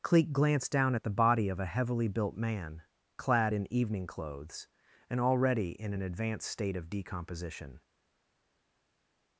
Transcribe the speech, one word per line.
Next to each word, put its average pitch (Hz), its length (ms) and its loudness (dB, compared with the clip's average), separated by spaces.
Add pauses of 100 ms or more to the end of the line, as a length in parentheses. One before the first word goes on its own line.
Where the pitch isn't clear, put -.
Cleek 165 320 4
glanced 147 380 2
down 131 240 4
at 117 100 0
the 113 60 -2
body 113 400 4
of 90 100 -2
a 95 60 -2
heavily 117 420 0
built 101 300 0
man, 95 460 -4 (340)
clad 113 360 2
in 104 220 -2
evening 107 320 0
clothes, 76 640 -10 (420)
and 123 100 -2
already 123 520 2
in 104 240 -6
an 98 80 -2
advanced 98 480 -4
state 101 260 -2
of 82 140 -6
decomposition. 85 920 -8 (1600)